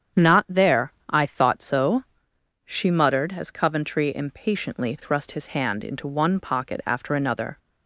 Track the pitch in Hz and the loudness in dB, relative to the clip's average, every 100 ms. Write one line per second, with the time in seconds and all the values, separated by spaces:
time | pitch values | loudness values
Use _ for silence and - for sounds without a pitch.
0 | _ - 160 185 - 185 190 120 135 _ | _ 4 6 6 4 2 4 4 0 _
1 | - 151 147 - 123 - - 135 139 247 | -2 0 0 2 2 2 -2 0 2 0
2 | - _ _ _ _ _ - - 185 170 | -4 _ _ _ _ _ -10 -4 0 4
3 | 143 135 160 185 - - 160 151 151 - | 4 2 -2 -6 -10 -2 0 0 -2 -2
4 | 147 - 143 - - 208 - - 120 143 | -2 -2 -8 -4 -4 -4 -6 -4 -6 -6
5 | - 147 - 151 - 143 127 101 - 135 | -4 -4 -4 -10 -6 -4 -2 -4 -6 -8
6 | 143 143 160 190 - 131 - - - 123 | -6 0 0 0 -2 -4 -4 -8 -4 -6
7 | - 147 139 113 113 - _ _ | -2 -2 0 -2 -6 -10 _ _